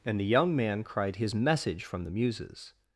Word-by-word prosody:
And 110 -3 -2
the 100 - -1
young 130 - +4
man 110 -5 0
cried 100 -3 -3
his 110 -1 -2
message 145 +7 +1
from 85 -1 -7
the 85 - -9
Muses. 115 +5 -4
110 Hz, 205 wpm, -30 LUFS, 100-125 Hz, -, young